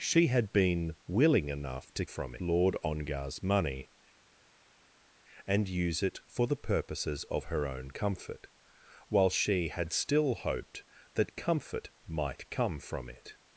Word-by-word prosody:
She 170 0 +6
had 120 -5 +2
been 85 -5 +3
willing 110 - +5
enough 70 -2 -6
to - - -2
from 65 -1 -7
Lord 90 +2 +3
Ongar's 75 -1 -4
money, 95 -10 +1 1.5
and 100 0 +2
use 90 -1 0
it 95 - 0
for 120 0 0
the 145 - +1
purposes 75 - -2
of - - -1
her 75 -2 -1
own 65 +1 -8
comfort, 100 +3 -4 0.6
while 95 -3 +6
she 90 -3 +2
had 85 -1 -4
still 145 -4 +3
hoped - - -5 0.3
that - - 0
comfort - - -2 0.2
might 75 -4 -4
come - - -1
from 65 -1 -7
it. 60 0 -15
85 Hz, 135 wpm, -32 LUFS, 70-100 Hz, 1.5 s, She